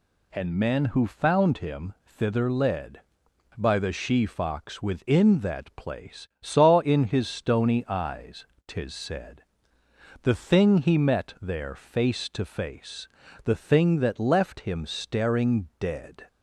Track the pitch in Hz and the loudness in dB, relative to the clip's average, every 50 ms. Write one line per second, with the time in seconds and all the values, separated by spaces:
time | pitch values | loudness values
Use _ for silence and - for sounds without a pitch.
0 | _ _ _ _ _ _ - 101 92 87 85 92 107 117 127 139 147 120 - 135 | _ _ _ _ _ _ -8 -6 -4 -2 0 0 0 0 0 0 -2 0 2 0
1 | 120 104 - _ - 156 175 190 196 180 120 - 95 80 71 71 80 95 - _ | 0 0 -2 _ 0 0 2 2 2 2 0 -2 -4 -8 -8 -8 -10 -12 -12 _
2 | _ _ _ - 117 104 104 120 120 127 127 127 139 127 95 76 65 - - - | _ _ _ -4 -4 0 0 0 0 0 0 0 0 -2 -2 -4 -8 -14 -20 -20
3 | _ _ _ _ _ _ _ _ _ _ _ - 104 113 104 101 98 95 90 - | _ _ _ _ _ _ _ _ _ _ _ -2 2 2 2 2 0 -2 -4 -6
4 | - - 127 123 113 95 - - 90 80 78 82 _ - - - - 101 92 78 | -2 0 0 0 0 0 -2 -6 -6 -4 -6 -8 _ -16 -12 -6 -6 -6 -6 -6
5 | - - 139 170 208 214 202 147 101 92 78 67 - - _ - - - 67 60 | -2 2 4 6 6 6 4 2 0 -4 -6 -6 -10 -14 _ -14 -12 -10 -10 -10
6 | - - - - - _ _ _ - - - 143 151 160 170 175 - 147 147 147 | -14 -20 -20 -20 -20 _ _ _ -16 -2 4 6 6 6 6 4 4 2 2 2
7 | 131 101 143 131 113 - - - _ - 117 117 117 117 120 120 117 - 98 92 | 2 2 0 -2 -2 -2 -8 -6 _ 0 2 2 2 2 0 0 -2 -4 -4 -4
8 | 82 76 65 60 62 64 - - - _ _ _ _ - - - 71 67 - - | -4 -6 -8 -10 -16 -18 -20 -20 -20 _ _ _ _ -10 -8 -8 -8 -8 -10 -14
9 | - - 80 67 58 - 71 - _ _ _ _ _ _ _ _ _ _ _ _ | -10 -10 -10 -10 -10 -14 -20 -20 _ _ _ _ _ _ _ _ _ _ _ _
10 | - - - - - 131 117 - - - 175 180 202 208 202 180 135 175 170 156 | -20 -20 -20 -4 0 0 0 0 0 2 4 4 6 6 4 4 4 4 2 4
11 | 147 139 127 98 - - - _ 95 90 87 78 71 69 69 - - - - 117 | 4 2 2 0 -2 -8 -14 _ -6 -6 -4 -4 -6 -8 -10 -14 -16 -6 -2 0
12 | 120 127 120 - - - - - 101 - - - 92 73 64 - - - - - | 0 0 0 -2 -10 -10 -6 -8 -8 -6 -6 -8 -8 -8 -10 -14 -18 -18 -16 -16
13 | - _ _ _ - - - - - - 107 - - - 147 156 170 175 170 151 | -18 _ _ _ -20 -20 -20 -8 -2 -2 -2 -2 2 2 4 4 4 4 2 2
14 | 123 117 101 - 110 123 160 190 190 - - - - 101 90 82 78 - - - | 0 0 -2 -2 0 2 2 2 2 -2 -6 -10 -6 -6 -6 -4 -6 -8 -10 -10
15 | - _ - 110 110 117 117 120 120 120 120 110 92 - _ _ 98 87 80 69 | -8 _ -4 -2 0 0 0 0 0 2 0 0 -2 -6 _ _ -6 -4 -4 -6
16 | - 78 - - - _ _ _ | -12 -16 -20 -20 -20 _ _ _